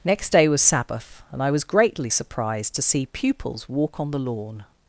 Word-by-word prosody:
Next 195 +3 -1
day 155 - +7
was 145 -2 +3
Sabbath, 115 -1 +2
and 135 - -6
I 140 - 0
was 150 0 0
greatly 195 - +1
surprised 110 -1 -3
to - - -3
see 135 -1 +1
pupils 265 - -5
walk 150 +4 -4
on 145 -1 -5
the 140 - -4
lawn. 110 -4 -8
140 Hz, 195 wpm, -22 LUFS, 110-150 Hz, -, day